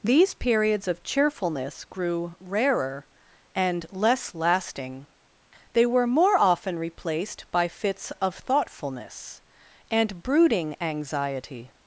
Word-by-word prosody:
These 295 Hz, -, +5 dB
periods 215 Hz, -4 st, +1 dB
of 175 Hz, -1 st, -3 dB
cheerfulness 175 Hz, -, -1 dB
grew 175 Hz, -2 st, -4 dB
rarer, 185 Hz, -, 0 dB, 0.5 s
and 180 Hz, -3 st, 0 dB
less 225 Hz, +6 st, +1 dB
lasting. 160 Hz, -6 st, -1 dB, 0.7 s
They 235 Hz, 0 st, +6 dB
were 245 Hz, 0 st, +3 dB
more 350 Hz, +11 st, +5 dB
often 180 Hz, -, +3 dB
replaced 165 Hz, +3 st, -5 dB
by 175 Hz, 0 st, +2 dB
fits 195 Hz, +3 st, -4 dB
of 190 Hz, -1 st, 0 dB
thoughtfulness, 145 Hz, -, -4 dB, 0.5 s
and 220 Hz, -6 st, +1 dB
brooding 240 Hz, -, +3 dB
anxiety. 140 Hz, -5 st, -5 dB
180 Hz, 105 wpm, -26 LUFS, 160-230 Hz, 0.7 s, They